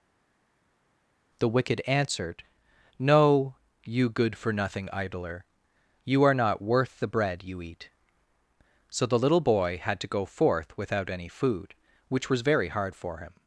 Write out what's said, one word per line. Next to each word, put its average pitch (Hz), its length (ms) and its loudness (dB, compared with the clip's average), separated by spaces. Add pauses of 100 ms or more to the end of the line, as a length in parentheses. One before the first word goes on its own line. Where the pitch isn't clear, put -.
(1400)
The 120 100 2
wicked 117 380 0
answered: 131 560 -4 (560)
"No, 143 560 4 (280)
you 123 240 0
good 110 300 0
for 113 160 -4
nothing 98 400 -4
idler! 90 520 -8 (600)
you 135 160 2
are 139 140 6
not 113 260 0
worth 120 380 0
the 117 80 -2
bread 101 360 -2
you 92 160 -8
eat." 85 300 -14 (1000)
So - 160 -2
the 120 100 2
little 143 240 4
boy 92 380 2
had 104 220 -4
to - 120 -8
go 101 140 -2
forth 98 500 0
without 98 320 -4
any 90 200 -8
food, 101 440 -2 (340)
which 131 220 -4
was 127 120 0
very 127 260 2
hard 98 280 -4
for 82 220 -10
him. 82 160 -16 (140)